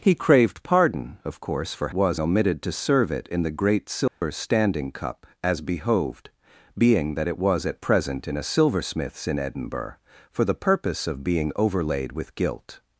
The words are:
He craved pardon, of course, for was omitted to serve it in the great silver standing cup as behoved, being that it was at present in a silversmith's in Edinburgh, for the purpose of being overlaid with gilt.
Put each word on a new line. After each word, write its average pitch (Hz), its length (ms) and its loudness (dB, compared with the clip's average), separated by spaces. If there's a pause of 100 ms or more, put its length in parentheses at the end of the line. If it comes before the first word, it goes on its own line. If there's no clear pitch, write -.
He 185 140 4
craved 127 480 4
pardon, 104 600 0
of - 160 -8
course, 76 360 -6
for 71 180 -4
was 90 280 2
omitted 87 440 2
to 87 80 -4
serve 127 380 2
it 67 180 -6
in 85 160 0
the 78 140 -4
great 101 300 0
silver - 420 -4
standing 80 640 0
cup - 340 -8 (160)
as 87 200 -2
behoved, 82 680 -2 (480)
being 95 380 4
that 78 140 -2
it 85 100 -4
was 90 260 2
at 80 160 -4
present 73 480 0
in 73 80 -4
a 73 60 -4
silversmith's 90 840 -2
in 73 120 -2
Edinburgh, 64 560 -6 (360)
for - 140 0
the 92 100 0
purpose 139 540 -2
of 69 160 -6
being 80 320 0
overlaid 76 560 0
with 76 240 -8
gilt. - 460 -6 (180)